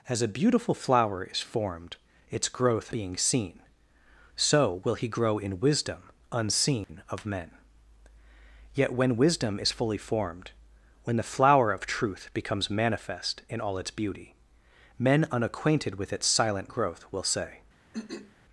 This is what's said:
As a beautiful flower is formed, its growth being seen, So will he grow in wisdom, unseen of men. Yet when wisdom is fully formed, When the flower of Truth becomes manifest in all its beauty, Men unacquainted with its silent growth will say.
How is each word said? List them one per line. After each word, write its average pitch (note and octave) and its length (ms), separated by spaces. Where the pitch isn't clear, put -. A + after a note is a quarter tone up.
As A#2 140
a A#2 40
beautiful F#3+ 460
flower A2 500
is - 160
formed, F2 580
its - 180
growth A#2+ 460
being F#2+ 260
seen, G#2+ 420
So G#2+ 460
will A#2 100
he A#2 140
grow A2 300
in G2 220
wisdom, B2 500
unseen G#2+ 800
of G#2 160
men. F#2 260
Yet C3+ 180
when B2+ 240
wisdom A#2+ 420
is - 140
fully A2 260
formed, F#2 540
When A#2 120
the - 140
flower C3 420
of F#2+ 160
Truth - 460
becomes G#2 360
manifest G#2 800
in A2+ 100
all G2 180
its F2+ 120
beauty, F2+ 460
Men C#3 320
unacquainted A#2+ 640
with G2 160
its - 160
silent G#2 400
growth F#2+ 420
will F#2+ 140
say. - 400